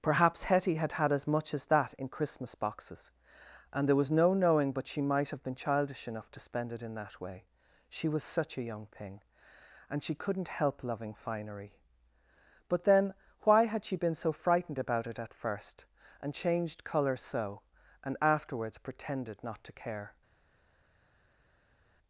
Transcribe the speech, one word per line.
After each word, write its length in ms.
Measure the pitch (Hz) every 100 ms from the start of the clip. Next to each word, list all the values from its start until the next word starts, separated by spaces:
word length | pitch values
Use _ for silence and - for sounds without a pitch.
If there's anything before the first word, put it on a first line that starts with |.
Perhaps 420 | 160 151 170 -
Hetty 320 | - 185 180
had 180 | 160 156
had 180 | - 147
as 160 | 143 151
much 260 | 151 -
as 140 | 143 -
that 260 | 151 123
in 140 | - 131
Christmas 460 | - 151 - 123
boxes, 560 | - 107 - - 85 - _ _ - - - -
and 160 | - 139
there 80 |
was 140 | 139 139
no 240 | 156 175
knowing 380 | 190 180 156 139
but 160 | 131 -
she 140 | 151
might 280 | 139 143 143
have 140 | -
been 120 | 131
childish 520 | 131 - 143 143 131 -
enough 240 | 113 -
to 80 | -
spend 340 | - 123 120
it 80 | 113
in 140 | 113
that 260 | 110 104 -
way; 240 | 90 92 _ _ _ _ _
she 220 | - 160
was 140 | 151
such 340 | - - 151 -
a 60 |
young 240 | 117 107 107
thing, 340 | - 101 101 _ _ - - - - -
and 120 | 147
she 120 | -
couldn't 320 | 151 - 190 175
help 360 | - 147 -
loving 300 | 123 113 110
finery! 680 | 107 - 110 107 101 101 _ _ _ _ _ _ _ _ _ _
But 180 | 175
then, 280 | - 196 196 - _ _
why 240 | - 214
had 200 | 226 214
she 100 | -
been 200 | 180 170
so 180 | 160 165
frightened 460 | 151 - 175 175 135
about 280 | 120 117 117
it 140 | 113
at 140 | 113
first, 500 | - 117 104 - - - _ - -
and 120 | 143
changed 520 | 143 175 175 165 - -
colour 320 | 156 139 127
so, 460 | - 127 104 101 _ _ _ _
and 140 | 135 135
afterwards 560 | 156 151 - 123 113 -
pretended 680 | - 123 - 135 113 104
not 200 | 120 107 -
to 80 |
care? 420 | - 120 107 104 _ _ _ _ _ _ _ _ _ _ _ _ _ _ _ _ _ _ _